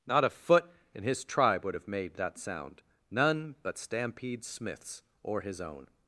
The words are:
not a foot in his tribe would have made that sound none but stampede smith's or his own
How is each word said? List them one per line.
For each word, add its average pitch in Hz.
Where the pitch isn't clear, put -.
not 139
a 123
foot -
in 101
his 123
tribe 107
would 92
have 82
made 95
that 90
sound 78
none 156
but 92
stampede 120
smith's -
or 104
his 92
own 73